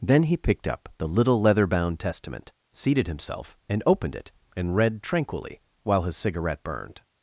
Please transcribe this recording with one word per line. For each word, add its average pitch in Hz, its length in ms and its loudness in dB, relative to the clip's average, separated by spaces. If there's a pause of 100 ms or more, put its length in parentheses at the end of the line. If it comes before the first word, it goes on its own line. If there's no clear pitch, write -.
Then 139 200 6
he 160 140 0
picked - 300 0
up - 300 -6
the 80 100 -4
little 113 320 4
leather 104 280 6
bound 85 320 0
Testament, - 520 -8 (220)
seated 135 320 0
himself, - 500 -8 (120)
and 104 180 -2
opened 113 300 0
it. - 160 -14 (260)
And 87 180 -2
read 110 280 2
tranquilly - 580 -4 (220)
while 101 180 2
his 85 160 -2
cigarette 82 480 -4
burned. 57 340 -10 (240)